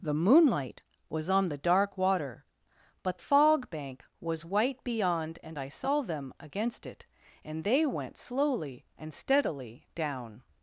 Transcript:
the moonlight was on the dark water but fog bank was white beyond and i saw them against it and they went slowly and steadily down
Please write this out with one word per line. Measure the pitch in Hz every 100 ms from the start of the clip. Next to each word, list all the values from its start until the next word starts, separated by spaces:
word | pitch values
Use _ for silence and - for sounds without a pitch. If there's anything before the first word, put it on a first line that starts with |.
the | 156
moonlight | 147 175 302 302 160 131 - _ _ _
was | 156 156
on | 190 185
the | 147
dark | 170 185 196
water | 185 185 190 139 117 _ _ _ _ _ _
but | 185 -
fog | - 285 302 311 240
bank | 156 139 131 - _
was | 165 160
white | 165 202 247 262
beyond | - 226 185 170 160 165
and | - 156
i | 139
saw | - 269 294
them | 220 151 135 -
against | 151 196 226 -
it | 135 101 - _ _ _
and | - 156
they | 175 277 311
went | 170 131 -
slowly | - 247 294 240 147 123 _ _
and | 156
steadily | - - 277 247 143 120 123 _
down | - 151 135 120 107 _ _